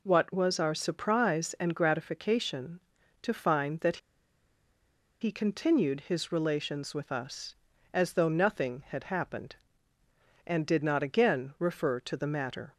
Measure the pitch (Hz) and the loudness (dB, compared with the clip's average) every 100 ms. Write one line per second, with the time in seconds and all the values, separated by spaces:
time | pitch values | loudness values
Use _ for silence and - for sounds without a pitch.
0 | 196 170 - 185 185 180 156 156 - 160 | 6 4 4 0 0 2 -2 -2 -4 -4
1 | - 226 226 160 165 - 170 165 160 156 | 0 2 2 0 -4 -2 -2 2 2 2
2 | - 156 - 233 - 135 131 170 _ _ | -2 -6 0 0 -2 -6 -10 -14 _ _
3 | _ _ - 226 180 151 143 160 170 170 | _ _ -6 -2 2 2 0 0 0 -2
4 | _ _ _ _ _ _ _ _ _ _ | _ _ _ _ _ _ _ _ _ _
5 | _ _ 226 - 208 196 320 320 147 139 | _ _ -6 0 -2 0 4 4 4 0
6 | - 170 - 170 156 147 - 147 139 147 | -2 -4 -2 0 0 0 -2 -6 -6 -8
7 | 139 131 131 - - - _ _ _ 180 | -4 -6 -6 -12 -14 -16 _ _ _ 0
8 | 180 - 165 160 202 - 131 127 - 139 | 0 2 2 4 2 2 -4 -4 -8 -10
9 | - 185 147 113 113 - _ _ _ _ | -4 -4 -4 -8 -10 -18 _ _ _ _
10 | _ _ _ _ - 170 151 160 151 143 | _ _ _ _ -4 -2 2 2 2 0
11 | 139 220 233 139 135 - 175 - 147 123 | 2 4 4 2 -4 -2 -2 0 0 0
12 | - 139 143 147 131 117 113 | -4 -4 -2 -2 -4 -8 -12